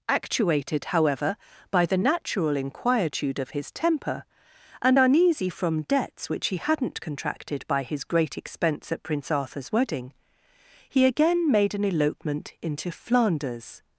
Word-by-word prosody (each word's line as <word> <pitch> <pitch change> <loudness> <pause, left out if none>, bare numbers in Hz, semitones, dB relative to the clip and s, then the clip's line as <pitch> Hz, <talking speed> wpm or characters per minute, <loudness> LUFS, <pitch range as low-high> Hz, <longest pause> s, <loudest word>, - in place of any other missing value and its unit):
Actuated, 150 - +1
however, 155 +2 +1 0.3
by 180 -3 +4
the 185 +3 0
natural 190 - +1
inquietude 145 - -1
of 130 - -4
his 145 -2 -5
temper 325 -2 -1 0.6
and 255 +1 +6
uneasy 275 - +5
from 165 -3 -2
debts 275 - -2
which - - -1
he 190 - -2
hadn't 295 - -1
contracted 150 -2 -5
by 140 0 +1
his 140 +1 -5
great 165 -3 0
expense 160 -3 -3
at 165 - -3
Prince 150 -1 -4
Arthur's 140 -2 -3
wedding, 145 - -1 0.8
he 260 -1 +5
again 320 +5 +3
made 205 -4 +3
an 205 0 -1
elopement 150 -4 -1
into 165 +2 -4
Flanders. 165 - -1
165 Hz, 135 wpm, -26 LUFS, -, 0.8 s, and